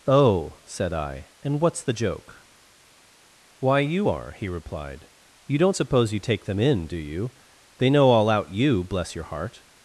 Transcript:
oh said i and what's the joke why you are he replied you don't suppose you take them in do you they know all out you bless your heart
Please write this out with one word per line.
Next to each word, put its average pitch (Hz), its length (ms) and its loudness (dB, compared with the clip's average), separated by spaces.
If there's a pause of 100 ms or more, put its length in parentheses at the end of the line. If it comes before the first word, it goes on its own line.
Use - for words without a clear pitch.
oh 110 580 4
said 90 280 -6
i 71 360 -6 (140)
and 143 180 -2
what's 165 220 -2
the 131 100 -2
joke - 520 -6 (1120)
why 135 200 2
you 160 300 0
are 71 260 -4
he 101 160 -8
replied 78 600 -10 (360)
you 143 140 -2
don't 185 180 2
suppose 123 380 0
you 107 60 -4
take 104 260 -2
them 98 140 -4
in 107 280 2
do 82 100 -8
you 80 360 -8 (460)
they 127 100 2
know 139 220 6
all 110 180 4
out 98 240 0
you 110 300 0
bless 90 340 -6
your 82 100 -8
heart 82 380 -10 (220)